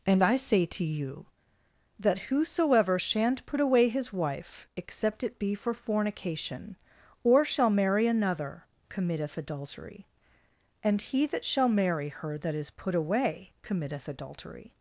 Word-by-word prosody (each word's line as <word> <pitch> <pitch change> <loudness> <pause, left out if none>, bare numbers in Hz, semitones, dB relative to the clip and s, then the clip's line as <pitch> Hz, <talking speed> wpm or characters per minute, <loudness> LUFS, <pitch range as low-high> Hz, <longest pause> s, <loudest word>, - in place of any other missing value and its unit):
And 190 -1 +5
I 230 +8 +5
say 225 -9 +3
to 175 +2 -4
you, 155 +2 -5 0.7
that 200 -2 +2
whosoever 270 - +3
shan't 225 +7 +1
put 290 - -4
away 255 -4 +5
his 255 -1 -3
wife, 170 -2 -5
except 215 +5 -3
it 240 0 -4
be 200 -1 -2
for 220 +4 -3
fornication, 210 - -4 0.5
or 250 +4 +7
shall 265 -5 +3
marry 200 +2 +3
another 180 -9 -1 0.2
committeth 165 -6 -4
adultery: 155 +6 -9 0.8
and 205 -1 +2
he 270 +5 0
that - - -4
shall 260 -3 +3
marry 180 -9 +1
her 150 +1 -7
that 155 +1 -4
is 150 -1 -5
put 190 -2 -5
away 185 - -1
committeth 145 -8 -5
adultery." 130 - -11
200 Hz, 140 wpm, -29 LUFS, 160-235 Hz, 0.8 s, or